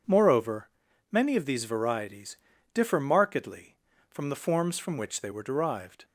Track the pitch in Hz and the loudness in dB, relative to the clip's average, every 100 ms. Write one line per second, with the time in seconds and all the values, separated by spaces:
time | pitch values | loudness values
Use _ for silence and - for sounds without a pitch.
0 | - 196 208 120 113 107 - _ _ _ | 4 6 8 6 2 -8 -10 _ _ _
1 | _ 208 277 254 139 123 113 113 117 113 | _ 0 2 0 0 -4 -2 -2 0 -2
2 | 104 101 104 - _ _ _ - 226 165 | -6 -12 -18 -20 _ _ _ -2 0 0
3 | 139 175 202 - - 92 - _ _ _ | 4 4 4 0 -6 -16 -20 _ _ _
4 | _ - 143 139 - 165 170 170 - 147 | _ -8 -6 -4 0 0 0 -4 -6 -6
5 | 107 - 101 104 107 139 165 110 92 - | -6 -6 -8 -8 -6 -2 -2 -4 -10 -20
6 | - | -20